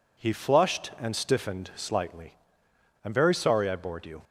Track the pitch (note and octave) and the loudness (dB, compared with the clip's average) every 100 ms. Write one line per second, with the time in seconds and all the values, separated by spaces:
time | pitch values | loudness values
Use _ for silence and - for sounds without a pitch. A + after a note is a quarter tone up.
0 | _ _ A#2 G#2+ - C#3+ F#3 - - - | _ _ -4 -2 4 6 6 -2 -10 -8
1 | A2+ G#2 - B2+ - F#2 F#2 - - G#2+ | -6 -6 0 0 0 -8 -10 -12 -4 -2
2 | E2+ E2 D#2+ _ _ _ _ _ _ _ | -2 -10 -18 _ _ _ _ _ _ _
3 | G#2 A2 D#3+ F3 E3 A2 G2 F#2 F2+ E2+ | -4 2 2 4 2 2 2 -2 -6 -8
4 | E2 D#2 - | -12 -16 -16